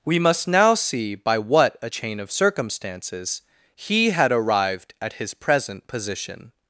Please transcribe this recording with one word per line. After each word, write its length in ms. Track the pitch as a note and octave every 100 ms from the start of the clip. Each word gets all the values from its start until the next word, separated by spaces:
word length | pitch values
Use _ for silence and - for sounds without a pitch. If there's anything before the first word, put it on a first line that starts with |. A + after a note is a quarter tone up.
We 140 | - E3+
must 280 | E3+ E3+ -
now 260 | F3+ A3
see 420 | - - B2+ G#2+
by 220 | G2+ A2+ A2+
what 400 | G#2+ D3+ B2+ -
a 80 | A#2
chain 340 | - A2+ G#2
of 100 | G2+
circumstances 1120 | - G3 F#3+ A2+ - G2+ F#2 - F2+ F2+ - _ _ _
he 360 | _ - G#3+ A3+
had 200 | E3+ C3
arrived 640 | A#2+ A2 G#2 F#2+ F#2+ - -
at 140 | A2
his 200 | - G#2+
present 540 | - - C#3+ - G2 -
position. 680 | B2 G2+ F#2+ - F2+ G#2 _